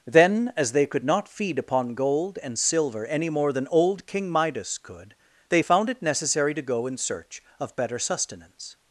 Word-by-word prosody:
Then, 205 Hz, +9 st, +6 dB
as 145 Hz, -7 st, +1 dB
they 145 Hz, +1 st, +4 dB
could 140 Hz, -2 st, -4 dB
not 195 Hz, +9 st, +1 dB
feed 195 Hz, -7 st, -4 dB
upon 130 Hz, -3 st, -1 dB
gold 145 Hz, +9 st, -1 dB
and 125 Hz, -5 st, -9 dB
silver 135 Hz, -7 st, +1 dB
any 155 Hz, +5 st, -2 dB
more 145 Hz, -2 st, 0 dB
than 135 Hz, 0 st, -3 dB
old 180 Hz, +4 st, +2 dB
King 195 Hz, -2 st, -4 dB
Midas 160 Hz, -1 st, -1 dB
could, -, -, -19 dB, 0.4 s
they 170 Hz, -1 st, +5 dB
found 175 Hz, -, +4 dB
it 255 Hz, -3 st, -5 dB
necessary 150 Hz, -1 st, +1 dB
to 155 Hz, -, -5 dB
go 125 Hz, -3 st, -3 dB
in 130 Hz, 0 st, -7 dB
search -, -, -5 dB, 0.2 s
of -, -, -8 dB
better 120 Hz, -1 st, -3 dB
sustenance. -, -, -4 dB
150 Hz, 190 wpm, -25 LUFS, 130-175 Hz, 0.4 s, Then